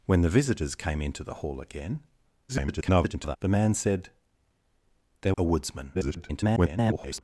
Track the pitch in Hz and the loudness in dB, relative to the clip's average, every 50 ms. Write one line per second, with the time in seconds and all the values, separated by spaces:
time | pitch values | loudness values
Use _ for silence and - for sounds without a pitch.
0 | _ - 95 90 87 82 90 127 143 139 110 - 80 69 - - - 85 76 76 | _ 4 4 4 6 6 4 4 2 2 -2 -2 -2 -6 -6 -6 -4 -4 -2 -2
1 | 73 71 69 - 64 62 62 - - 76 69 65 - _ - 73 71 95 147 151 | -2 -4 -6 -6 -10 -10 -10 -8 -8 -8 -8 -8 -12 _ -12 -10 -6 -6 -8 -8
2 | - _ _ _ _ _ _ _ _ - 127 73 69 69 - - - - 95 90 | -8 _ _ _ _ _ _ _ _ -6 -4 -4 -4 -2 -4 -4 2 4 4 4
3 | 80 - - 78 - 73 67 _ - 95 98 101 107 107 107 - - 104 98 92 | 4 2 -2 -4 -6 -6 -6 _ 0 0 2 4 4 2 2 2 0 0 0 0
4 | 92 - _ _ _ _ _ _ _ _ _ _ _ _ _ _ _ _ _ _ | -4 -12 _ _ _ _ _ _ _ _ _ _ _ _ _ _ _ _ _ _
5 | _ _ _ _ - 98 95 - 90 85 85 80 - - - 71 71 69 - - | _ _ _ _ 0 0 2 2 2 2 2 2 0 -4 -10 -10 -14 -6 -4 -4
6 | 64 69 - 82 - - 73 - 104 107 110 110 87 76 76 107 117 110 110 - | -2 -2 -6 -6 -8 -8 -6 -2 0 2 4 4 2 2 2 0 0 2 0 -2
7 | - - - - | -4 -8 -10 -8